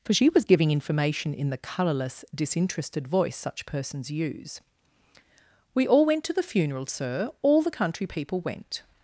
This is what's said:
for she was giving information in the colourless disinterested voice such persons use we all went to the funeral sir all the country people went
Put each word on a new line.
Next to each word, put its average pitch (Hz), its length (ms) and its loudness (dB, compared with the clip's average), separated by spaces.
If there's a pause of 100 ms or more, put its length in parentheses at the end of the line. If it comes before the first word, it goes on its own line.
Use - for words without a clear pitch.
for 220 100 0
she 262 160 6
was 320 160 4
giving 160 260 6
information 147 640 0
in 143 160 -2
the 131 80 -4
colourless 139 760 -4
disinterested 156 720 -4
voice 165 300 0
such - 300 -8
persons 139 420 -6
use 147 520 -6 (1120)
we 262 120 2
all 302 200 6
went 311 160 0
to 330 100 -6
the 370 80 0
funeral 143 460 -2
sir 139 420 -4 (140)
all 294 180 6
the 320 80 -2
country 180 380 -4
people 180 340 -4
went - 440 -8 (200)